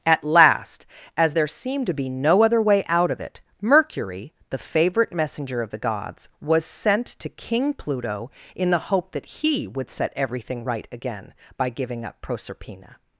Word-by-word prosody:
At 160 -1 +4
last, 160 +2 +6 0.3
as 160 -2 +2
there 155 -1 +2
seemed 255 - -2
to 175 - 0
be 135 -3 -5
no 150 +11 +4
other 225 0 +4
way 205 -2 +4
out 170 +1 +2
of - - -4
it, - - -12 0.2
Mercury, 205 - +2 0.2
the 135 - -4
favorite 180 +8 +1
messenger 145 -6 -2
of 115 -2 -6
the 110 - -7
gods, 110 -2 -5
was 160 +1 +2
sent 210 +6 +4
to - - -3
King 255 +5 -2
Pluto 120 - -6 0.3
in 180 -1 0
the 175 - +3
hope 190 +1 -2
that - - -7
he 305 -3 -1
would 130 -2 -7
set - - +1
everything 125 -2 -5
right 120 -3 -5
again 120 -5 -9 0.2
by 130 -1 0
giving 120 -1 -6
up - - -12
Proserpina. - - -7
155 Hz, 175 wpm, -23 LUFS, 125-195 Hz, 0.3 s, last